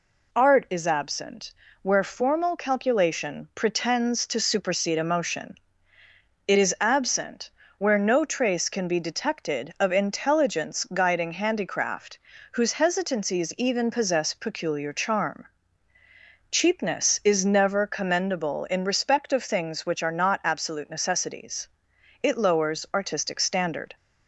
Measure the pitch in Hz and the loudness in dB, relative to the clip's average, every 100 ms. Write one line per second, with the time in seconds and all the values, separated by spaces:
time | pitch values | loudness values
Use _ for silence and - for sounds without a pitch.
0 | _ _ _ 226 277 269 - 180 165 151 | _ _ _ 4 6 6 4 -2 0 0
1 | 147 - - - - _ - _ 190 196 | -2 -8 -8 -14 -16 _ -20 _ 2 2
2 | 185 - 247 320 349 339 - 262 254 226 | 2 0 0 2 0 -2 -2 0 2 4
3 | 175 151 147 156 156 - 220 - 233 247 | 2 2 -8 -10 -14 -2 -2 0 0 0
4 | 240 233 - 226 - 208 185 170 170 160 | 2 0 -2 -2 0 -2 -2 -2 0 0
5 | 165 175 165 - - - _ _ _ _ | 0 0 -2 -6 -10 -18 _ _ _ _
6 | - _ _ _ - 202 190 - 214 277 | -20 _ _ _ 2 4 4 2 2 2
7 | 247 - - - - _ - _ 202 208 | 2 -4 -6 -14 -20 _ -20 _ 2 4
8 | 208 262 302 - 233 170 - 196 180 175 | 4 4 2 0 0 0 -2 -4 -2 -2
9 | 170 - 285 302 - 135 143 - 196 185 | -2 -4 -4 -4 -4 -4 -6 -2 2 2
10 | 202 - 269 311 269 160 151 156 - 185 | 0 -2 2 4 2 0 -4 -6 -4 0
11 | 180 175 170 170 214 220 185 160 117 95 | 2 2 -2 -2 -2 -2 -4 -4 -4 -6
12 | - - _ - - - 233 - 330 370 | -12 -20 _ -20 -8 -2 -2 2 2 2
13 | 349 233 196 180 165 - 247 240 233 233 | -2 -4 -2 -2 -4 -2 -2 0 0 0
14 | 202 165 151 - 220 - 165 147 147 147 | 0 0 0 -6 -8 -4 -4 -4 -4 -6
15 | - 214 160 - - _ _ _ _ _ | -2 0 0 -4 -20 _ _ _ _ _
16 | _ - - _ _ - 330 359 185 147 | _ -20 -20 _ _ 2 2 2 -2 -2
17 | - - 208 202 190 202 196 202 208 - | -2 2 2 2 4 4 4 2 -2 -2
18 | 190 175 190 180 156 151 - 185 185 190 | 0 0 0 -2 -2 -4 -2 -2 0 -2
19 | - 277 - 262 - 196 165 160 - 170 | 2 0 2 -2 0 -4 -2 -6 -4 -2
20 | 165 165 190 196 170 160 - 156 143 160 | -2 0 0 2 -2 -2 -4 -8 -8 -6
21 | - 180 160 - - - - _ _ _ | -2 -2 -4 -10 -12 -12 -12 _ _ _
22 | _ _ 294 233 196 160 156 160 - 202 | _ _ -2 2 2 2 0 -4 -4 -4
23 | 196 151 - 147 - 185 180 151 - - | -4 -6 -6 -4 -2 0 -2 -4 -10 -16
24 | _ _ | _ _